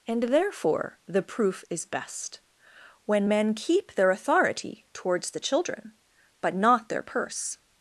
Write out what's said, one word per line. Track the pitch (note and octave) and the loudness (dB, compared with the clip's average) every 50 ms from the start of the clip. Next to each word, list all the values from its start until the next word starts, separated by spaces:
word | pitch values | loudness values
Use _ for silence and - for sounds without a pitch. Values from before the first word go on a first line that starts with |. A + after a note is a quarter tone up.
| _ | _
And | - A3+ A#3 B3 | -2 0 0 2
therefore | A#3+ C4 D#4 F#4+ G4+ F#4+ - - D#3+ D3+ - - - - _ _ | 4 4 2 2 2 -4 0 0 2 2 2 -2 -6 -8 _ _
the | - E3+ G3 | -2 -2 -2
proof | F3+ - - - A3 F#3+ F#3 - - _ | -2 -2 -2 0 0 0 0 -4 -10 _
is | E3+ E3 - | -8 -8 -8
best, | _ - C3+ - - - - - - - - _ _ _ _ _ - - - - - - _ _ | _ -8 -8 -8 -8 -12 -12 -12 -12 -14 -18 _ _ _ _ _ -20 -20 -20 -20 -20 -20 _ _
when | - G#3 G#3 G3+ | 0 2 2 4
men | G3+ G#3 G#3+ G#3+ G#3+ A3 | 2 2 2 2 0 0
keep | A3 - - E4+ G4+ - - - | -2 0 0 0 0 0 -2 0
their | - F#3+ F#3 | 2 4 4
authority | F#3 F#3+ - - D4+ F4+ E4 B2+ - - - - - - _ _ _ | 4 2 0 2 4 4 4 2 -2 -4 -10 -10 -14 -16 _ _ _
towards | - - F#3 F3+ F3 - - | -8 -2 -2 -2 -2 -2 -6
the | - D3+ | -10 -8
children, | - - C#4 D#4 F4 - - - - G#3+ _ _ _ _ _ _ _ _ _ _ | -4 0 0 0 0 -2 -8 -10 -12 -20 _ _ _ _ _ _ _ _ _ _
but | - E3+ F3 | -4 -2 0
not | F#3 G3+ A#3 B3 A3+ - _ | 4 4 4 4 4 2 _
their | E3 - - | -6 -6 -6
purse. | - - B3+ - - - - - - - _ _ _ _ _ | -4 -4 -4 -4 -4 -8 -10 -8 -10 -10 _ _ _ _ _